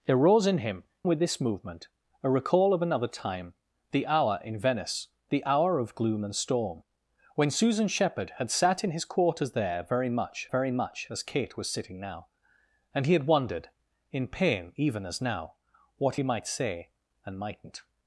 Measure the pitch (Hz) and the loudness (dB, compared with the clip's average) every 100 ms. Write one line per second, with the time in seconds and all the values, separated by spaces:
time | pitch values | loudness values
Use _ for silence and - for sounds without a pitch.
0 | - 131 156 220 196 175 107 92 _ _ | 4 6 8 6 6 2 0 -6 _ _
1 | 180 160 170 - 123 98 90 85 - _ | 0 2 0 0 -2 -2 -6 -14 -18 _
2 | _ _ 135 131 - 180 196 180 175 139 | _ _ 2 2 4 4 4 2 0 0
3 | 120 - 107 92 87 _ _ _ _ 139 | -2 -4 -6 -6 -10 _ _ _ _ -2
4 | - 156 123 98 - 110 127 117 82 - | 0 2 2 0 -4 0 0 0 -4 -8
5 | - _ _ 143 139 143 175 165 113 - | -10 _ _ -2 2 2 4 2 0 0
6 | 113 107 101 98 - 127 104 85 _ _ | 0 0 -4 -6 -2 0 -2 -8 _ _
7 | _ _ _ - 147 - 226 214 208 - | _ _ _ 0 0 4 2 4 0 2
8 | 185 - 95 - 123 - 180 185 202 160 | 0 0 -8 -6 -4 2 2 2 -2 -4
9 | - - 175 160 135 120 98 87 87 123 | -2 2 2 2 -2 0 -2 -2 -2 0
10 | 127 120 92 - - 131 131 123 113 - | 0 -2 -4 -8 -4 -2 0 -2 -4 -6
11 | - 113 - 143 110 - - - - 92 | -10 -10 -4 -4 -4 -8 -6 -6 -8 -10
12 | 98 87 - _ _ _ _ _ _ 139 | -10 -12 -16 _ _ _ _ _ _ -2
13 | 139 175 139 151 120 85 - _ _ _ | 2 2 4 2 2 -6 -8 _ _ _
14 | _ 135 127 - 185 104 87 - 147 107 | _ -6 -6 0 0 0 -4 -2 -2 -2
15 | 95 - 127 98 80 _ _ _ _ _ | -6 -6 -4 -4 -8 _ _ _ _ _
16 | 139 135 131 113 - - 123 85 85 _ | -2 0 -2 -2 -4 -4 -4 -4 -12 _
17 | _ _ - 95 104 101 - - _ _ | _ _ -12 -8 -10 -10 -18 -20 _ _